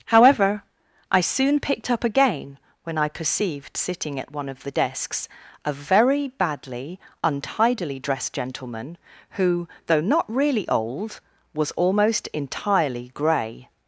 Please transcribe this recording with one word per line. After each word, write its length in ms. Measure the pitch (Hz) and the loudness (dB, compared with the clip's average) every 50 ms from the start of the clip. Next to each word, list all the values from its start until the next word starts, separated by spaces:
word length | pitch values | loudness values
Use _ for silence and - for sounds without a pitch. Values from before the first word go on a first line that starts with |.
| _ | _
However, 580 | - 233 226 233 262 277 240 202 196 208 208 _ _ _ _ _ _ _ _ _ _ | 6 6 8 8 8 8 6 2 0 0 -4 _ _ _ _ _ _ _ _ _ _
I 100 | - 185 | 0 2
soon 380 | 185 - - - 269 277 294 285 | 2 0 0 2 2 2 2 2
picked 300 | - - 277 - - - | 2 -2 -4 -2 0 -2
up 140 | 247 - - | -2 0 0
again 540 | 233 202 269 277 247 165 139 135 139 139 - _ _ _ _ _ | 0 2 4 2 2 2 -2 -8 -12 -14 -18 _ _ _ _ _
when 140 | 170 160 | -4 0
I 120 | 160 151 151 | 0 0 0
perceived 680 | _ - 165 - - - 214 185 147 143 139 - _ | _ -4 -4 -4 -2 -2 -2 -2 -4 -6 -10 -10 _
sitting 420 | - - - 180 - - 156 143 135 | -6 -4 -4 -6 -6 -6 -6 -6 -6
at 120 | - - | -8 -6
one 180 | 143 147 143 135 | -8 -8 -6 -6
of 140 | 135 - - | -8 -8 -10
the 80 | 139 | -4
desks 580 | - 160 139 127 131 - - - - - - - - - - - - _ _ | 0 0 0 0 -2 -8 -8 -6 -8 -10 -10 -10 -16 -20 -20 -20 -20 _ _
a 80 | 151 | -6
very 580 | 143 139 143 - 185 208 240 254 277 285 285 262 | -6 -6 0 4 4 6 6 4 2 0 -2 -6
badly, 720 | _ _ 185 160 147 135 - 135 127 120 131 156 180 - - - _ _ - | _ _ -2 -2 -2 -6 -8 -8 -8 -8 -8 -8 -10 -14 -16 -20 _ _ -2
untidily 760 | 156 143 143 - - - - 220 240 247 - 190 147 139 131 | 0 0 -2 -6 -8 0 2 2 2 2 0 -4 -6 -6 -6
dressed 340 | 127 - 135 127 - - - | -2 -2 -2 -2 -4 -6 -4
gentleman 640 | 147 123 127 127 - 135 123 117 113 117 151 175 _ _ - - - _ _ | -4 -4 -4 -6 -8 -8 -8 -8 -8 -8 -10 -12 _ _ -20 -20 -20 _ _
who, 360 | - - 190 180 175 175 170 - - - _ | -2 0 2 2 2 0 -2 -8 -14 -20 _
though 140 | - 165 151 | 2 2 2
not 300 | 156 196 277 330 - - | 4 2 2 2 0 0
really 360 | 220 254 285 294 277 220 - - | 0 0 2 2 2 0 0 0
old, 500 | 131 113 110 113 127 156 208 220 - - _ _ _ _ _ _ _ | 0 0 0 -2 -6 -6 -8 -8 -10 -14 _ _ _ _ _ _ _
was 200 | 147 151 - - | -2 -2 -2 0
almost 560 | - 180 180 196 208 208 220 220 - - - | 0 0 2 4 4 2 2 0 -2 -6 -6
entirely 800 | - 156 143 135 - - - 208 202 185 160 139 123 120 123 127 | -6 -6 -6 -6 -8 -6 -2 2 2 2 2 0 -2 -6 -8 -10
grey. 600 | _ - 147 160 160 135 113 113 117 123 127 _ _ _ _ | _ -2 0 2 2 2 -2 -6 -10 -14 -18 _ _ _ _